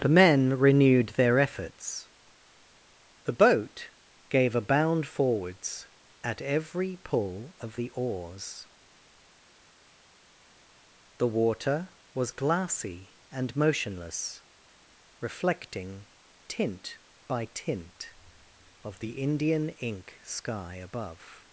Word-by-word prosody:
The 150 +6 +7
men 140 -8 +8
renewed 135 -3 +7
their 120 +2 +4
efforts. 140 0 -1 1.2
The - - -4
boat - - +5 0.4
gave 125 -3 +4
a 120 - +3
bound 155 +4 +3
forwards 105 -11 -2 0.4
at - - -4
every 160 +6 -2
pull 110 - -4
of 115 0 -11
the 120 0 -4
oars. 95 -7 -6 2.5
The 120 - +2
water 120 +9 0 0.2
was 125 -2 -2
glassy 135 - -2
and 130 -3 -5
motionless, 105 - -1 0.8
reflecting 95 +2 -5 0.4
tint - - -5 0.3
by 115 -3 -4
tint 90 -2 -7 0.7
of 105 -3 -13
the 115 +4 -8
Indian 155 +2 0
ink 110 -7 -9
sky 95 -7 -7
above. 90 0 -12
125 Hz, 90 wpm, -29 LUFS, 100-140 Hz, 2.5 s, men